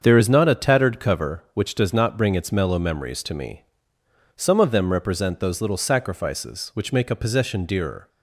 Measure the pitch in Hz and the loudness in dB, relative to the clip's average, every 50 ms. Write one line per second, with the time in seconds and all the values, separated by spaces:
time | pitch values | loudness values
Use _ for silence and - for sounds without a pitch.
0 | - 123 117 117 107 113 131 147 170 160 131 - - - 135 135 135 127 117 - | 6 8 6 8 6 6 4 4 4 4 2 0 2 2 4 4 4 2 0 -2
1 | - - 95 76 78 71 80 87 _ _ _ 104 98 - - - 107 90 113 113 | -2 -2 0 0 -2 -6 -6 -8 _ _ _ -4 -4 -2 0 -2 -2 0 2 0
2 | 113 113 - 110 110 101 95 90 - - 107 101 95 92 90 87 87 85 80 73 | 0 0 0 0 0 2 2 0 -2 -2 0 0 2 2 0 0 0 -2 -4 -4
3 | 67 62 65 - - - 82 73 67 55 - - _ _ _ _ _ _ _ _ | -6 -8 -8 -10 -8 -8 -8 -8 -8 -10 -12 -16 _ _ _ _ _ _ _ _
4 | _ _ _ _ _ _ _ - - - 190 220 214 139 113 101 92 90 92 90 | _ _ _ _ _ _ _ -4 0 2 4 4 4 4 4 2 2 2 0 0
5 | - 104 92 85 101 92 87 - 95 92 87 - 110 101 98 90 - - 139 127 | 0 -2 -4 -2 -2 -4 -4 -2 -4 -4 -4 -4 -4 -4 -4 -4 -2 0 0 0
6 | - - 90 - 87 73 69 - - 57 57 - - - _ 110 104 - - 127 | 0 -4 -8 -6 -6 -6 -6 -6 -10 -12 -12 -14 -14 -10 _ -8 -6 -2 -2 -2
7 | 123 - 117 - 113 110 113 131 127 - - 98 87 80 101 95 85 71 52 50 | 0 -2 -4 -4 -4 -2 -2 -2 -2 -2 -4 -6 -4 -2 -2 -2 -2 -4 -8 -12
8 | - _ _ _ | -18 _ _ _